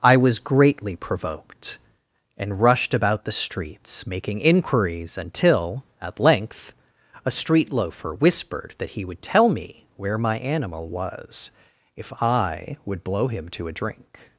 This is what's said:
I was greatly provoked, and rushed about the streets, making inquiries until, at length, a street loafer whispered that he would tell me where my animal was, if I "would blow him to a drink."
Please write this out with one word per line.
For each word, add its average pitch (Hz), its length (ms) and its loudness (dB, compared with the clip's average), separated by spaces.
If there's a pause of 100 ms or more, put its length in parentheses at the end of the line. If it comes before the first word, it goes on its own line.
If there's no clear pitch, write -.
I 127 140 8
was 127 220 4
greatly 135 560 4
provoked, - 800 -8 (580)
and 101 240 -4
rushed 123 320 4
about 107 340 0
the 110 60 -4
streets, - 760 -6
making 98 320 -6
inquiries 98 760 0
until, 92 680 0 (180)
at 87 180 -10
length, 110 540 0 (500)
a 131 60 -2
street - 420 0
loafer 87 440 -4
whispered 113 640 0
that 101 140 -8
he 101 120 -6
would 90 180 -10
tell 226 280 4
me - 380 -6 (100)
where 101 200 -4
my 113 200 -2
animal 104 500 -6
was, - 640 -6 (460)
if - 240 -14
I 113 640 -2
"would 98 180 -6
blow 101 240 0
him 85 220 -6
to 85 180 -8
a 80 60 -8
drink." - 460 -8 (180)